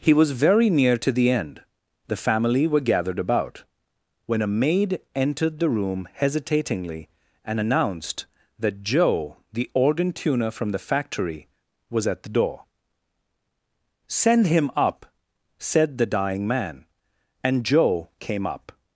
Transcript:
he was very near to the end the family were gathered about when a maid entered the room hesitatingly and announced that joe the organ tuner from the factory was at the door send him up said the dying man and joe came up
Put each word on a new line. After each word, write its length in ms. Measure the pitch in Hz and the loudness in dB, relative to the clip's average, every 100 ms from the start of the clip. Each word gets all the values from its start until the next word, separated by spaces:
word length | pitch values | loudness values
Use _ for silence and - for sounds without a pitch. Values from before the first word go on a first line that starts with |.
he 120 | - | 6
was 180 | 147 156 | 4 4
very 400 | 127 151 208 233 | 4 4 4 4
near 260 | 156 127 120 | 4 4 2
to 140 | - | 0
the 180 | 120 123 | 2 2
end 320 | 123 78 - _ _ _ _ - | 2 -4 -12 _ _ _ _ -8
the 80 | |
family 500 | 104 - 110 117 123 | -2 0 2 2 2
were 140 | 160 151 | 2 0
gathered 400 | 123 95 87 92 | 2 0 0 -4
about 460 | 90 120 65 - _ _ _ _ _ _ | -2 -2 -2 -10 _ _ _ _ _ _
when 160 | - 113 | -4 -2
a 60 | 104 | 0
maid 520 | 107 135 185 202 185 _ | 0 0 0 -2 -4 _
entered 460 | 139 135 143 160 156 | -4 -2 -2 -4 -2
the 100 | 165 | -2
room 400 | 113 98 95 90 | 0 -2 -4 -8
hesitatingly 960 | - 139 147 - 151 147 98 87 80 78 _ _ _ | -4 -2 -2 -2 -4 -2 -6 -6 -10 -12 _ _ _
and 140 | 110 110 | -6 -2
announced 680 | 107 143 123 87 - - - _ _ - | 0 0 0 -4 -8 -10 -14 _ _ -4
that 240 | 107 101 | -4 -2
joe 540 | 101 135 165 90 76 - _ | -2 2 2 0 -4 -12 _
the 160 | 110 123 | -6 -2
organ 380 | 127 135 151 180 | 2 2 2 -2
tuner 400 | - 160 127 113 | -2 -2 0 -2
from 180 | - 107 | -4 -4
the 80 | 98 | -4
factory 720 | - 143 - - 87 80 - _ _ _ _ | -2 -4 -2 -4 -4 -6 -14 _ _ _ _
was 160 | 117 104 | -2 -2
at 160 | 92 | -4
the 60 | 107 | -2
door 380 | 113 95 67 - _ _ _ _ _ _ _ _ _ _ _ _ _ _ | 0 0 -4 -20 _ _ _ _ _ _ _ _ _ _ _ _ _ _
send 400 | - 226 233 190 | 0 2 4 4
him 240 | 165 143 - | 2 0 0
up 280 | 127 - - _ _ _ _ _ | -2 -2 -20 _ _ _ _ _
said 380 | - 156 156 127 | 0 2 2 0
the 80 | |
dying 420 | 110 104 98 98 101 | -2 0 -2 -2 -2
man 380 | 127 92 69 _ _ _ _ _ _ | -2 -4 -10 _ _ _ _ _ _
and 220 | 131 131 | -2 -2
joe 460 | 117 147 135 87 82 _ | 2 2 4 0 -6 _
came 260 | - 104 | -6 -4
up 280 | 95 69 - _ _ | -4 -6 -14 _ _